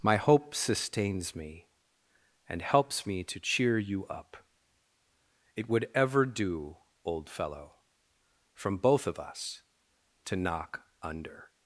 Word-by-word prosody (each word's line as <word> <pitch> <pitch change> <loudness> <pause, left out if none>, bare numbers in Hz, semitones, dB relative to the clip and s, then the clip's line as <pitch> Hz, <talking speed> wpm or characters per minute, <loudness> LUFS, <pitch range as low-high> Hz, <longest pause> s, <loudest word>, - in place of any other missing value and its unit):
My 110 +1 +6
hope 145 +6 +5
sustains 100 -7 0
me, 80 +1 -13 0.8
and 85 0 -6
helps 140 +6 +3
me 95 -3 -4
to - - -6
cheer 120 -3 +3
you 100 -2 -3
up. - - -12 1.2
It 110 +1 -6
would 115 0 +1
ever 135 +1 +5
do, 90 - -4 0.3
old 80 -3 -5
fellow, 75 0 -7 0.8
from 100 -1 -3
both 130 +8 +5
of - - -4
us - - -8 0.6
to - - -3
knock 90 -3 -4 0.2
under." 80 0 -10
100 Hz, 125 wpm, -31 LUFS, 85-125 Hz, 1.2 s, My